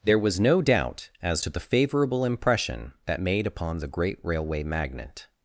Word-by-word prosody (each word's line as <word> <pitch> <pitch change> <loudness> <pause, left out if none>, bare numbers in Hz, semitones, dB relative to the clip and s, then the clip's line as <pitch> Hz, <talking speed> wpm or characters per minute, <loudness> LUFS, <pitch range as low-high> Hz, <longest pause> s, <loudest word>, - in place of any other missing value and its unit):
There 105 - +6
was 105 -3 +1
no 165 - +5
doubt 120 - +1
as - - 0
to - - -2
the - - -6
favorable 135 0 +2
impression 120 - 0
that - - -2
made 95 +4 0
upon 85 -4 -5
the 75 -2 -7
great 85 +7 -3
railway 80 -2 -3
magnate. 75 -4 -6
95 Hz, 175 wpm, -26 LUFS, 80-120 Hz, -, There